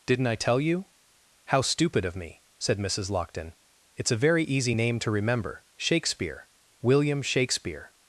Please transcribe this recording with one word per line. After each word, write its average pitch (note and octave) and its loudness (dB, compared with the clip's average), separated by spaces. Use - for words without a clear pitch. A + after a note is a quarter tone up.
"Didn't B2+ 2
I A2+ 2
tell A#2+ 2
you? E3 0
How C3+ 4
stupid - 0
of F2 -4
me!" F2 -12
said G#2 0
Missus G2 -4
Lockton. E2+ -4
"It's - -4
a A#2 2
very E3 4
easy C3+ 0
name A#2 0
to - -2
remember: G#2+ -2
Shakespeare, - -4
William C#3+ 2
Shakespeare." G#2+ -2